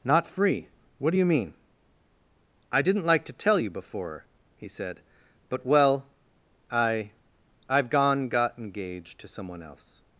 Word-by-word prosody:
"Not 160 +6 +4
free? 200 +1 0 0.3
What 155 +4 0
do 185 - +1
you 185 -1 +4
mean?" 160 -8 +1 1.2
"I 135 - +4
didn't 190 +3 +1
like 165 -2 +4
to - - -9
tell 210 0 +3
you 115 - -1
before," - - -9 0.3
he - - -14
said, - - -9 0.5
"but 130 - -5
well, 140 0 +5 0.6
I 115 -3 0 0.6
I've 135 -2 +2
gone 140 -1 +3
got 120 0 0
engaged 95 -5 -10
to - - -15
someone 90 -3 -11
else." 75 -3 -20
135 Hz, 145 wpm, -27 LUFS, 110-160 Hz, 1.2 s, well